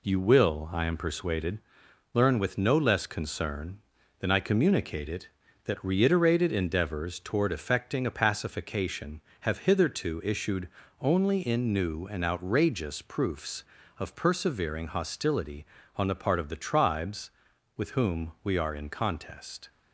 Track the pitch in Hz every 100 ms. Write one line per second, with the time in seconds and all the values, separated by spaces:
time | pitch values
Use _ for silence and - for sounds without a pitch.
0 | 101 95 95 135 92 76 78 87 82 82
1 | 82 - 90 80 80 107 _ _ - _
2 | _ 117 127 123 95 - 98 151 135 95
3 | - - 78 - 78 73 82 101 _ _
4 | _ _ 92 98 - 107 170 165 - 78
5 | 73 87 - _ _ _ - 104 95 95
6 | 127 175 165 170 175 110 90 90 80 76
7 | 85 - - 107 101 87 - 123 - 135
8 | 123 - 110 107 110 - - 107 90 -
9 | 73 78 _ _ 113 104 - 190 165 -
10 | 87 82 95 104 - 95 87 - - _
11 | 135 180 196 196 120 117 123 98 85 78
12 | 95 101 87 87 90 123 165 95 76 -
13 | - - 120 - - - - - - -
14 | 95 - 170 180 185 113 80 78 82 87
15 | 80 - 151 135 73 73 - - - -
16 | 98 92 - 87 76 80 - 151 120 78
17 | 90 104 - _ _ _ _ - 104 135
18 | 113 82 80 - 101 92 78 73 76 -
19 | 110 80 - 76 - - - _ _